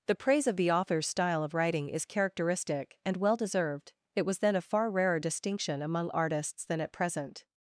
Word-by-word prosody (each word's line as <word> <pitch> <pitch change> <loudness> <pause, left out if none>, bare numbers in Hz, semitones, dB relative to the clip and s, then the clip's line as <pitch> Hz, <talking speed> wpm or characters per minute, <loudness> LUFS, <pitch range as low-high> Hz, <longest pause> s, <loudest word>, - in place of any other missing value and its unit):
The 210 - +4
praise 275 +6 +3
of 230 -6 +2
the 175 -2 +3
author's 170 -2 +2
style 175 -4 +1
of 150 - -6
writing 165 -3 +1
is 160 0 -3
characteristic 175 -7 -1
and 190 -1 0
well 205 +3 +4
deserved; 185 -10 -2 0.2
it 195 - +2
was 195 -1 -1
then 210 -1 +4
a 185 - +2
far 215 +5 +1
rarer 185 -4 +2
distinction 165 -1 -2
among 170 +3 -2
artists 160 -2 -1
than 165 -1 -3
at 155 - -4
present. 160 -6 -4
175 Hz, 195 wpm, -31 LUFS, 160-195 Hz, 0.2 s, The